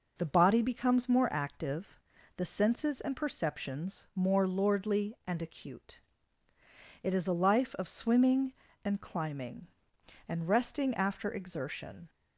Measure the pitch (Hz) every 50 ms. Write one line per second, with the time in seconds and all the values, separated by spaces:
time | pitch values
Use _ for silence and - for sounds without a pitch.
0 | _ _ _ - 175 147 - 226 226 233 220 233 226 247 247 - - 254 247 247
1 | 247 - 247 247 254 - - 151 143 143 - _ 165 139 143 165 196 - - _
2 | _ _ _ _ - _ _ - 180 - - - 208 220 240 - - 302 277 -
3 | - - 262 - 294 277 - - 175 151 - - - - 131 147 165 190 - -
4 | - _ _ 185 180 185 196 196 190 185 185 190 196 208 202 196 190 214 202 208
5 | 202 208 233 _ _ - 175 160 165 - - - - 147 123 - _ - - -
6 | _ _ _ _ _ _ _ _ _ _ _ _ _ _ - - - - - -
7 | - 185 185 185 160 190 175 170 180 190 208 240 262 - - - 185 - - -
8 | - 226 233 247 254 254 262 269 269 262 _ _ _ _ _ _ _ 202 202 196
9 | - - - 180 156 156 143 139 127 117 - - 175 - _ _ _ _ _ _
10 | _ - - - - - 165 170 165 165 202 240 254 - - 302 277 269 247 -
11 | 190 196 196 - - 208 - 196 180 185 - 160 131 147 - - - - - -
12 | 170 - _ _ _ _ _